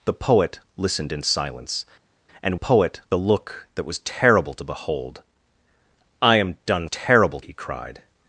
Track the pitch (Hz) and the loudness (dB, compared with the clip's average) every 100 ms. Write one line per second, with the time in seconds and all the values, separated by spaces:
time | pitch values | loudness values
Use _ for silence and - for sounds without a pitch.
0 | - - - 113 82 - _ - 92 - | -4 -4 4 4 4 -4 _ -6 -4 -4
1 | 73 76 - - 73 62 60 - - _ | -6 -6 -4 -4 -4 -10 -10 -10 -10 _
2 | _ _ _ - 95 87 - 120 85 - | _ _ _ -8 -6 -4 2 2 2 -4
3 | _ 90 95 104 - - - - 78 82 | _ -2 2 0 0 -20 -12 -10 -8 -10
4 | - - 127 104 71 69 71 76 - 73 | -10 2 4 4 2 -10 -10 -8 -6 -6
5 | 64 - _ _ _ _ _ _ _ _ | -6 -14 _ _ _ _ _ _ _ _
6 | _ _ 117 110 95 82 - 92 82 - | _ _ 4 4 2 -4 -4 -4 -4 -8
7 | - 120 92 69 - 85 - 65 60 62 | 4 6 4 0 -14 -14 -10 -10 -10 -16
8 | _ _ | _ _